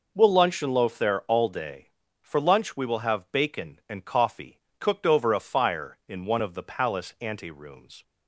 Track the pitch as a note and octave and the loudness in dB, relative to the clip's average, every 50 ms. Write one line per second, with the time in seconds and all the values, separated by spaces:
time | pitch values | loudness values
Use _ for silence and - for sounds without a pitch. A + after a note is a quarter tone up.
0 | _ _ _ F3+ A3 G#3 F#3 F#3 F3 F3+ F3 - D3+ C3+ B2+ B2+ A#2+ A2+ - - | _ _ _ 4 4 6 8 6 6 4 2 -2 -4 0 2 2 2 2 0 0
1 | A#2 G#2 G2 F#2+ - - A2+ A#2 A#2 G#2+ F2+ F2 D#2+ D2+ C#2 C2+ _ _ _ _ | 0 0 0 0 0 0 2 2 2 0 -2 -6 -8 -8 -12 -14 _ _ _ _
2 | _ _ _ _ _ _ - D3 C#3+ E3 F#3+ A3 A3 - - C#3 C3+ A#2+ A#2 A2 | _ _ _ _ _ _ -4 0 2 4 2 2 2 -6 -8 -8 -4 -4 -4 -2
3 | A2+ A#2 A2 G2+ F2+ _ - C3+ D3 D3 - - F2 D#2 C#2 _ _ _ G#2+ G2 | 0 -2 -2 -2 -4 _ -2 -2 -2 -2 -4 -10 -10 -10 -14 _ _ _ -12 -12
4 | - - - B2 A#2+ A2 - - C#2+ - _ _ _ _ _ _ - G#3 G3 _ | -12 -2 0 0 0 0 -2 -14 -18 -18 _ _ _ _ _ _ -2 -2 -2 _
5 | - E3+ D#3 D3 A#2+ A#2 G#2+ G2 - - - C#3 B2 G#2+ F2 D#2 D2 C2+ - _ | 2 2 2 4 4 2 0 0 -2 -2 0 0 0 2 0 -4 -8 -12 -16 _
6 | _ - G2+ F#2 F2+ G2 A2+ A#2 A2 G2 F2 F#2 F2 - - - B2+ A#2+ G2+ F#2 | _ -14 -12 -10 -4 -2 -2 -2 -2 -4 -6 -10 -12 -10 -4 -2 -2 -2 -2 -4
7 | E2+ - - _ A#2+ A2 G#2 F#2 G2 E2+ D#2 C#2+ D2 D2 C2+ B1+ B1+ B1+ - - | -6 -10 -14 _ -8 -8 -8 -8 -10 -16 -16 -16 -18 -18 -20 -20 -20 _ -20 -20
8 | _ _ _ _ _ | _ _ _ _ _